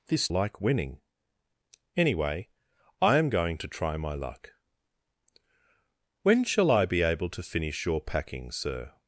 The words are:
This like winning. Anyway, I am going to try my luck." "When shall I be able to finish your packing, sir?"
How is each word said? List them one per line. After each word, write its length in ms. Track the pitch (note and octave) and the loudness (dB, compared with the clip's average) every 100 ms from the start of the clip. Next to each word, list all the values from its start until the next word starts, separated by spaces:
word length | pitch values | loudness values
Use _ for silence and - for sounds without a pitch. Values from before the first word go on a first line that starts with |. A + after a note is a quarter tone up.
| - | -2
This 200 | D#3 - | -2 0
like 340 | F#2 G#2 - | 0 -2 -2
winning. 380 | G#2 C3 C#2 C#2+ _ _ _ _ _ _ _ - _ | 0 0 -2 -10 _ _ _ _ _ _ _ -20 _
Anyway, 540 | - E3 E2+ D2 D#2 - _ _ _ _ _ | 0 2 2 0 -2 -8 _ _ _ _ _
I 160 | F#2+ C#3+ | 4 4
am 120 | D#3 | 2
going 280 | G2 E2+ E2 | 2 0 -2
to 80 | - | -8
try 260 | - E2 | -4 -4
my 200 | D#2 D#2 | -2 -4
luck." 360 | D2 B1+ B1+ - _ _ _ _ _ _ _ _ _ _ _ _ _ _ _ _ _ | -6 -8 -10 -20 _ _ _ _ _ _ _ _ _ _ _ _ _ _ _ _ _
"When 200 | G3 A#3 | 2 2
shall 260 | B3 - F3 | 2 2 4
I 160 | A2+ | 4
be 160 | F#2 F2 | 4 2
able 280 | E2 E2 F2+ | 2 0 -4
to 220 | - - | -6 -6
finish 340 | E2+ D#2 - | -4 -4 -4
your 160 | F2 D#2+ | -2 -2
packing, 500 | - D2+ - C2 B1 | -2 -4 -4 -12 -10
sir?" 420 | - D2 C2 A#1+ _ | -8 -6 -8 -10 _